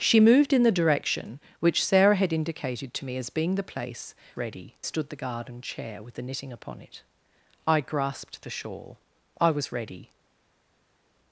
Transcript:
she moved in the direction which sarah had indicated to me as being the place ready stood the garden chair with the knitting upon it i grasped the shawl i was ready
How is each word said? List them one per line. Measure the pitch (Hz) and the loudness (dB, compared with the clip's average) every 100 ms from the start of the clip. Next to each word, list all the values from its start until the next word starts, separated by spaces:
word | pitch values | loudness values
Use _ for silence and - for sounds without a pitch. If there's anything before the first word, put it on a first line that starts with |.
she | - 226 | 6 8
moved | 220 262 285 | 8 8 6
in | 262 | 4
the | 240 | 4
direction | 175 165 147 - - - 127 - _ | 4 2 2 0 -6 -8 -14 -16 _
which | 170 - | 0 2
sarah | - 190 196 | 2 6 6
had | 196 185 | 4 2
indicated | 160 156 160 135 123 127 | 0 -2 -4 -6 -6 -8
to | - | -8
me | 131 127 | -6 -6
as | 120 | -4
being | - 165 | -2 0
the | 190 190 | -2 -4
place | 135 120 113 - - - - | -8 -8 -10 -16 -18 -14 -8
ready | 117 98 104 _ | -6 -8 -16 _
stood | - 160 139 | -6 -4 -4
the | 139 | -6
garden | 131 120 117 120 | -6 -6 -8 -12
chair | - - 123 107 | -10 -10 -10 -10
with | 117 | -10
the | 123 | -8
knitting | 123 135 135 | -8 -8 -10
upon | 123 - 120 | -12 -12 -14
it | - - _ _ _ _ _ _ - | -16 -20 _ _ _ _ _ _ 2
i | 156 | 2
grasped | 139 147 139 131 - - | 2 -2 -2 -4 -14 -14
the | 127 | -12
shawl | - 113 92 92 107 _ _ _ _ | -10 -8 -10 -12 -18 _ _ _ _
i | 165 | 2
was | 147 - | 2 -4
ready | 123 110 90 - _ _ _ _ _ _ _ _ _ _ _ _ | -6 -6 -10 -14 _ _ _ _ _ _ _ _ _ _ _ _